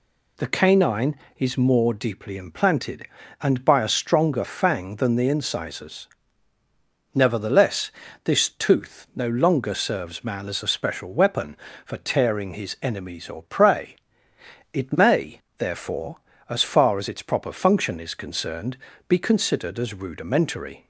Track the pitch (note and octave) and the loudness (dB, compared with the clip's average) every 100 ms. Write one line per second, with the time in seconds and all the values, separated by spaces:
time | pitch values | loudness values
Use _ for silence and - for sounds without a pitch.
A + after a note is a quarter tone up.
0 | _ _ _ _ C3 - F#3 G3 D3+ G#2+ | _ _ _ _ -4 2 6 6 4 2
1 | C3+ - - _ C3 B2+ B2+ B2 A#2 G#2 | -2 -4 -18 _ -2 2 4 4 2 0
2 | A#2 F#2 - F#2+ F#2 - G3 D3 - D#2 | -6 -6 -10 -10 -10 0 2 2 -4 -10
3 | - - - - C#3+ B2+ C3+ C#3 G#2+ - | -14 -20 -20 -4 -2 2 4 4 2 -2
4 | - D#3 D#3+ B2 F2+ - F#3 B2 F#2 G#2 | 2 2 2 0 -6 0 0 0 -6 -2
5 | B2+ A#2 B2+ D3 - F2+ E2 - D2+ - | 0 2 2 0 -2 -6 -6 -12 -14 -18
6 | - _ _ _ _ _ _ _ _ _ | -20 _ _ _ _ _ _ _ _ _
7 | _ C3+ C3 A2+ G#2+ D3+ F#3+ - - - | _ 2 2 2 2 4 4 0 -8 -14
8 | - - - D3+ - _ - D#3 - - | -20 -8 -2 0 0 _ 2 2 2 -20
9 | - - A#2+ A#2+ E3 D#3+ - - - G2+ | -14 -6 -2 2 4 4 0 -6 -4 -6
10 | F2 F2 A#2 G2 G2 G2+ G#2+ - G#2 - | -6 -8 -6 -6 -6 -4 -4 -2 -4 -6
11 | F2+ A2 G3 - D2+ - - - - A#2+ | -6 0 2 0 -6 -12 -20 -20 -12 -10
12 | - D3 A#2+ G#2+ G2 F#2 G2 - C3 G#2 | -2 2 2 0 -6 -8 -10 -6 -6 -4
13 | F#2 F2 - E2 - - G3+ G#2 D2+ - | -8 -12 -12 -14 -10 4 6 6 -6 -18
14 | _ _ _ _ - - _ C#3+ C3 D#3+ | _ _ _ _ -20 -20 _ -6 -2 4
15 | A3 D#3 D2+ - _ _ G2+ E2+ - D#2 | 4 4 0 -16 _ _ -6 -4 -6 -6
16 | E2 E3 _ _ _ A#2+ - D#3+ B2+ G2+ | -6 -12 _ _ _ -4 2 4 4 2
17 | G2+ G#2+ - A#2 F#2 - F#3 G3+ - D#2+ | -4 -10 -4 -4 -4 0 2 2 0 -6
18 | E2 - D2 - - E2 A2 C3 - - | -10 -10 -8 -6 -6 -6 -8 -10 -18 -20
19 | _ F3+ - A3 - C#3 E2+ G#2 A#2+ G2 | _ 0 2 0 2 -2 -4 -6 -6 -6
20 | F#2+ - E2+ C#3 E3 F#2 C#2+ C2+ | -10 -8 -2 0 0 -4 -10 -12